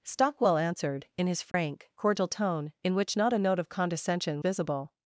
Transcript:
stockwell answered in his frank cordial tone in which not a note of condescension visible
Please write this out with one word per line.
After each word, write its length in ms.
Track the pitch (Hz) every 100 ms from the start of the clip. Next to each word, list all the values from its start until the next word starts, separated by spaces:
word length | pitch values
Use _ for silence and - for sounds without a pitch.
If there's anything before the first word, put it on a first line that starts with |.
stockwell 540 | - - 269 - 220 160
answered 480 | 165 175 151 139 -
in 120 | - 180
his 160 | 175
frank 480 | - 180 156 - -
cordial 320 | - 208 202 180
tone 460 | - 202 165 151 _
in 120 | 185
which 200 | 185 202
not 180 | 208 226
a 60 | 233
note 200 | 190 185
of 100 | 165
condescension 720 | - 180 165 - 175 170 147
visible 540 | 180 190 156 139 143 _ _